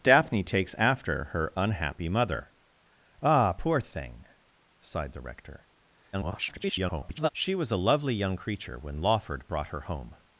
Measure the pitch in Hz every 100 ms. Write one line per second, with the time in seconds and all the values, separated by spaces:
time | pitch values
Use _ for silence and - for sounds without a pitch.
0 | 131 139 160 107 90 98 92 - 113 135
1 | - 69 69 87 78 - 101 90 76 -
2 | 82 104 113 64 - _ _ _ _ _
3 | _ - 143 147 101 92 160 151 - -
4 | 64 58 - _ _ _ _ _ - 82
5 | 71 69 62 57 - - _ _ _ _
6 | _ 98 92 - - - 196 101 90 82
7 | - - 156 - - 190 127 101 95 147
8 | 143 110 98 92 - 104 - 62 73 73
9 | 92 110 - 69 - 78 71 76 - 78
10 | 58 - _